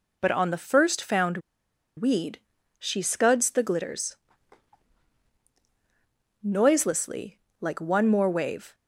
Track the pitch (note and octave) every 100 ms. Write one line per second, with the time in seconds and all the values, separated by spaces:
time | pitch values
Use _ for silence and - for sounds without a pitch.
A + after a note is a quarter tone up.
0 | _ _ - - F3+ F3 - C4+ E4 -
1 | - G3 F3 F3 _ _ _ _ _ -
2 | A#3+ G#3+ D#3+ - _ _ _ _ - G#3
3 | E3+ - A#3 B3 - - A3 E3+ - -
4 | - - _ _ _ _ _ _ _ _
5 | _ _ _ _ _ _ _ _ _ _
6 | _ _ _ _ G#3 G3 B3 D#4 G3+ D#3+
7 | - - G3+ _ _ _ E3 - E3 F#3+
8 | A3 G#3 G3 E3+ C#3+ - - _